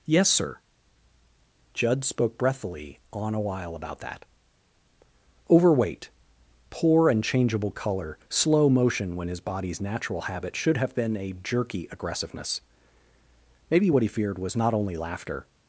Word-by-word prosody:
"Yes, 175 +4 +5
sir." 185 - +3 1.2
Judd 125 +3 +1
spoke 115 -3 0
breathily 90 - -3
on 110 +1 -4
a 110 - -2
while 95 -5 -5
about 80 - -10
that. - - -11 1.3
Overweight, 165 -7 +5 0.6
poor 165 0 +5
and 110 -2 +3
changeable 110 -4 +1
color, 95 -6 -5
slow 155 -2 +5
motion 120 -8 +2
when 90 0 -5
his 90 0 -7
body's 95 -2 -6
natural 105 +4 -5
habit - - -6
should 160 -2 +2
have 130 0 -2
been 115 -3 -1
a 95 -1 -7
jerky 105 0 -4
aggressiveness - - -5 1.1
maybe 175 +2 +5
what 135 -7 +4
he 110 - +2
feared 100 -4 -3
was 95 +4 -5
not 115 0 +2
only 100 -5 -1
laughter. 85 +2 -8
110 Hz, 140 wpm, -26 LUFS, 95-130 Hz, 1.3 s, Yes